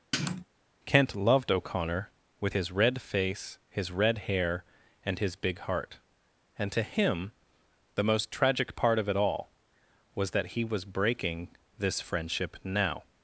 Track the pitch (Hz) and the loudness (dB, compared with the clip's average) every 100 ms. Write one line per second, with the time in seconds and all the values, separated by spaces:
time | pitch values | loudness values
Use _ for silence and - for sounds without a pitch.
0 | _ - - - - _ _ _ - 139 | _ -4 -4 -6 -12 _ _ _ 4 4
1 | 135 101 101 131 123 92 - 92 82 87 | 4 2 4 4 4 0 0 -2 0 -2
2 | 107 _ _ _ 101 101 85 90 117 127 | -4 _ _ _ -2 0 0 4 2 2
3 | - 101 95 95 - - _ - 90 90 | -2 0 0 -2 -10 -16 _ -6 -4 2
4 | 110 110 - 95 85 87 - _ _ _ | 2 2 0 0 2 -2 -6 _ _ _
5 | - 95 98 - 95 90 - 90 - - | -4 0 -2 0 -4 -4 -2 -4 -4 -16
6 | _ _ _ _ _ - 101 117 107 - | _ _ _ _ _ -6 -2 -2 -2 0
7 | 196 87 98 _ _ _ _ _ _ - | 0 0 -6 _ _ _ _ _ _ -2
8 | 107 110 - - 131 131 127 - 120 113 | 2 2 -2 0 0 2 -4 0 2 2
9 | 104 95 101 82 - _ _ _ _ _ | 0 0 0 -2 -10 _ _ _ _ _
10 | _ - 98 104 95 120 113 104 92 95 | _ -4 -2 -2 -2 -4 -2 -4 -4 0
11 | 104 117 92 82 87 - _ - 98 - | 0 0 -4 -4 -8 -14 _ -4 -2 -2
12 | - 87 82 - 90 - 95 98 92 73 | -4 -4 -2 -4 -4 -6 -4 0 0 -2
13 | - _ | -12 _